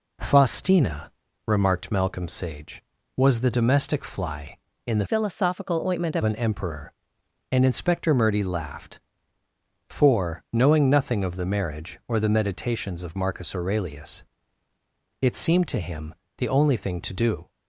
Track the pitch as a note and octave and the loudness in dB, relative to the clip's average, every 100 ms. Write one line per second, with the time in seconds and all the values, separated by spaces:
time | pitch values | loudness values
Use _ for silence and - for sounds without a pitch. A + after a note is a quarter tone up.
0 | _ _ - C#3 C3 - - F#3+ G2+ D2 | _ _ 4 6 6 2 4 4 4 -2
1 | - _ _ _ - G#2 G2 F2+ - G2+ | -12 _ _ _ -2 2 2 0 0 0
2 | F#2 - F2 - F2 D2 D2+ - _ _ | 0 -2 -2 -2 -2 -8 -14 -18 _ _
3 | _ - C3+ A#2 B2 A#2+ A#2 C#3+ - D3+ | _ 0 2 4 2 2 4 2 2 -4
4 | - - E2+ D2 C#2+ - _ _ - G#2+ | -4 -6 -4 -6 -10 -16 _ _ -2 0
5 | G2 A3 G#3+ - F3+ F3+ - E3+ F#3 F#3 | 2 0 -2 0 -2 -2 -4 -2 -2 -2
6 | E3+ E3 A2 G#2+ A#2 G#2 F2+ D2+ D2 _ | -2 0 0 0 -2 -2 -4 -6 -12 _
7 | _ _ _ _ _ C3 C3 - - E3+ | _ _ _ _ _ 2 2 2 0 0
8 | - C3 A2 G#2 F#2+ F2 D2 - - - | 2 2 2 2 -2 -4 -6 -12 -16 -20
9 | _ _ _ _ _ _ _ _ _ - | _ _ _ _ _ _ _ _ _ 2
10 | D3 A2+ F2 E2 _ A#2 C3+ D#3 C3+ C#3+ | 4 4 0 -6 _ 2 4 4 4 2
11 | - G#2+ F#2 F2+ F#2 G2+ E2+ D2+ D#2+ - | 2 -2 -2 -2 -2 -2 -2 -6 -12 -16
12 | - A2+ G#2 G#2+ G2+ F#2+ A#2+ A#2 - F2 | -4 0 2 2 0 -2 -4 -4 -4 -6
13 | F2 F#2 F#2+ - F#2 F#2 F2+ G#2+ F2 D2 | -6 -2 -2 -2 -6 -4 -2 -2 -4 -8
14 | D2 - - _ _ _ _ _ _ _ | -12 -12 -14 _ _ _ _ _ _ _
15 | _ _ B2+ - - F3+ F3+ G#2+ D#2+ D#2 | _ _ 0 2 2 2 2 -2 -4 -6
16 | D#2 - _ _ A#2+ C3+ D3+ A#2+ G2 F2 | -8 -12 _ _ 0 2 2 2 -2 -4
17 | - F#2+ A#2 E2 D#2+ _ | -6 0 0 0 -8 _